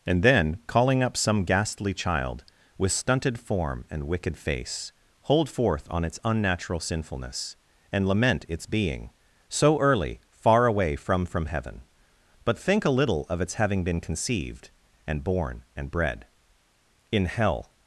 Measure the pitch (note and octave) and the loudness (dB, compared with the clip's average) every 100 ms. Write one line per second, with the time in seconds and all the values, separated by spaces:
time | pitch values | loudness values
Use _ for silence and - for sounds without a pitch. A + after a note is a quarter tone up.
0 | - F2+ A2 C3 D#2 D#2 - A#2+ C3 C3 | 0 4 6 6 2 -2 0 2 4 2
1 | B2+ - - G#2+ F2 F#2 G#2+ - G2+ F#2 | 0 0 0 0 2 2 0 -4 -4 -2
2 | F2+ D#2 B1+ A#1+ - _ _ - F#2+ - | -2 -2 -2 -6 -14 _ _ -2 0 0
3 | - B2+ C#3 A#2 - G2+ D#2 B1 - D#2+ | 0 0 0 -4 -4 -2 -2 -6 -8 -8
4 | C#2+ F2 F#2 D#2 - C2 B1 - - _ | -4 -2 -4 -4 -4 -4 -6 -10 -12 _
5 | _ _ - D3 C#3+ - A2+ D2 - E2+ | _ _ 2 2 2 0 0 0 -4 -4
6 | E2 - A2+ A2 G2 F2+ - E2+ - E2 | -4 -2 -2 0 0 -2 -4 -6 -4 -6
7 | D2+ C2+ B1 - - - _ _ _ G2+ | -6 -10 -8 -10 -12 -14 _ _ _ 0
8 | F#2+ G2 B2+ D#2 - D#2+ - A2 F#2 B1 | 2 4 2 0 -4 -8 -4 -2 -2 -4
9 | A#1+ _ _ _ _ - D3+ D#3 C#3 A#2+ | -10 _ _ _ _ 2 2 4 2 2
10 | C#2 A1 _ _ A2+ A2+ A#2+ G#2 E2+ C#2+ | 0 -6 _ _ 4 6 6 2 0 -2
11 | - F#2 F2+ F2 D2+ D2 - G#1 - _ | 0 0 0 -2 -2 -4 -6 -14 -20 _
12 | _ _ _ _ - A2 - G#3 E3+ B2+ | _ _ _ _ -4 -2 0 2 2 2
13 | C#3+ D#2+ C#2 F2 F2 - G#2 G2 F2+ E2+ | 2 0 -2 -4 -2 0 0 2 0 -2
14 | - D#2+ - A2 B1+ A#1 - _ _ _ | -2 -6 -2 -4 -4 -12 -18 _ _ _
15 | - D2+ D2+ F#2 C#2+ A#1 - - C#2 E2+ | -6 -4 -2 -2 -2 -6 -14 -10 -6 -2
16 | D#2 A1+ - _ _ _ _ _ _ _ | -2 -2 -14 _ _ _ _ _ _ _
17 | _ G#2+ F2+ - G#2 B1 - _ | _ 0 0 0 0 0 -8 _